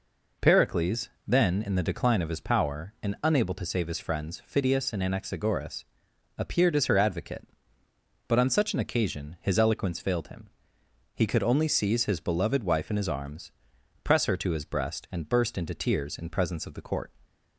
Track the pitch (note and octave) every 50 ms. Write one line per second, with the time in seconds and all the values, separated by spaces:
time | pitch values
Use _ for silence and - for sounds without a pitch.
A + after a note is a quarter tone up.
0 | _ _ _ _ _ _ _ _ - D#3 F3+ G3 C3+ - - F2+ E2 F2+ A2 A#2
1 | - - _ _ _ - A2+ C3+ A#2+ F2+ F2 G2+ - G2+ G2 F#2 E2+ - F2 -
2 | - B2 A#2 G2 E2+ D#2 E2 - _ - A#2+ A2 E2+ D2 C#2+ D2+ E2 G2 _ _
3 | - G2+ G2 - - D#3+ D#3+ C3+ A2 F2 F2 - F2+ - - F#2 E2+ D#2+ E2 -
4 | - - D#2+ D2+ D2+ D#2 E2 - - _ - C#3+ B2+ C3 C3+ C3+ - - - G2
5 | F#2 F#2 F#2+ G2 - - G2+ E2 G2+ A2 G2 C#2+ C#2+ E2 - - - _ _ _
6 | _ _ _ _ _ _ _ - A#2 - - E3+ F3+ F3 D3+ D3 C3+ - A2 F#2+
7 | G2+ G#2+ E2+ E2 - - - - - _ _ _ _ _ _ _ _ _ _ _
8 | _ _ _ _ _ _ A#2 A#2+ B2 C3 - G#3 G#3 - - C3+ B2 - - A#2+
9 | A2+ E2+ - D#2 C#2+ D2 E2+ _ - G2+ F2+ G#2 A2 A2+ A2 - - F2+ E2+ -
10 | - G2 F2+ E2+ D#2 - - - - - _ _ _ _ _ _ _ _ _ _
11 | _ _ _ - A2+ G2+ - A2+ G2 A2 B2+ D3 D#3+ D3+ - - G#2+ G2 A2 A#2+
12 | - - G2 E2 _ F#2 E2+ E2+ F#2+ A2 B2+ C3+ G#2+ F2+ E2 D#2+ D#2 - G#2+ G#2
13 | G2+ F#2 D2+ C#2 C#2 C#2+ D2 D#2+ - - _ _ _ _ _ _ _ _ _ _
14 | _ - D#3+ D#3 - - F#2+ F2+ - F#2 E2 D#2 D2+ _ - D2 C2+ C#2+ - -
15 | - _ - E2+ D2+ - A#2+ B2 A#2+ - - F#2+ E2+ D#2 E2+ - - A#2+ G#2 D#2
16 | C#2 D2 - - E2 E2 - - F#2 E2 F2 D#2+ - E2 D#2 - - - G2 D#2+
17 | - - _ _ - _ _ _ _ _ _